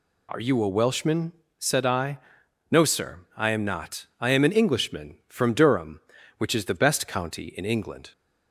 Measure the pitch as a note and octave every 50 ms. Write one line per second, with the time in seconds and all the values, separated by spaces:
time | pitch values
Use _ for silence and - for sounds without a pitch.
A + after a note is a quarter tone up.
0 | _ _ _ _ _ - - - A2 C3 C3+ A#2+ G#2+ G2 F#2 G#2+ A#2 B2+ C3 -
1 | - D#3 D#3 E3+ E3 E3 - _ _ _ _ _ - - - C3+ B2 B2 B2+ B2+
2 | C3 C#3 C#3+ - _ - - _ _ _ _ _ _ _ C#3+ D#3+ E3 C3 - -
3 | E2+ C2+ - F2+ - _ _ - A2 A2 A2 G#2+ G#2 G2+ F#2+ E2 D#2 - - -
4 | - _ _ _ A#2 B2 C3+ C3+ C#3+ G3 G3 A3 A3+ F#3+ C3+ - - - - D2+
5 | D2+ D2 D2+ _ _ _ - - B2+ A#2+ A2+ A2+ D#3 D3+ A#2 F2+ D#2+ D#2 D#2 -
6 | _ _ - - - - _ _ A2 - - A2+ G2 - F#2+ E2+ B2+ C#3+ D3+ -
7 | - - - G2+ F2 D#2+ - - E2 E2 - - F2 G#2 A#2 A2+ G2 F2 C#2 C2
8 | C2 - _ _ _ _ _ _ _ _